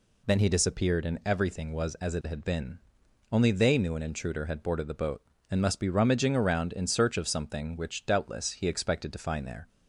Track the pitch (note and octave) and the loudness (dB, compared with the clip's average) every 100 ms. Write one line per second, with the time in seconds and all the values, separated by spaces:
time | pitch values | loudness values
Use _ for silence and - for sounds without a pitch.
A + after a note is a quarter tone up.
0 | _ _ - G2+ G#2 F2 F#2 - F#2 F2 | _ _ 0 4 4 4 2 2 2 2
1 | E2+ E2+ G#2 F#2+ F#2 E2 D#2 D#2+ D#2+ - | 0 -2 0 0 0 -2 -6 -2 -2 -2
2 | F2+ E2+ D#2+ D#2 E2+ E2+ C2 F2 _ _ | -4 -4 -4 -6 -2 -2 -4 -12 _ _
3 | _ _ _ A2+ A#2+ F#2+ A#2 D3 F2+ D#2+ | _ _ _ 2 4 4 4 4 2 -2
4 | D#2 D#2 E2+ D2+ D2+ D#2 F2 E2 D2+ D2+ | -4 -4 -4 -4 -4 -4 -2 -2 -2 -2
5 | D#2 C#2 _ _ _ F#2+ F#2+ - G2 F#2 | -4 -4 _ _ _ 0 0 0 0 4
6 | A#2 B2+ C3+ C3+ G2 E2 E2+ F2+ F2 - | 4 4 2 2 2 2 -2 -4 -2 2
7 | A#2 - E2 D#2+ D2 D#2 D#2 E2 E2 - | 2 0 -2 -4 -4 -6 -6 -6 -8 -6
8 | - G2+ - A1+ - - F2+ E2 - F2 | 0 0 0 -8 -8 -2 -2 -2 -2 -2
9 | - - - D#2 B1+ A1 - _ | -4 -6 -4 -4 -6 -12 -14 _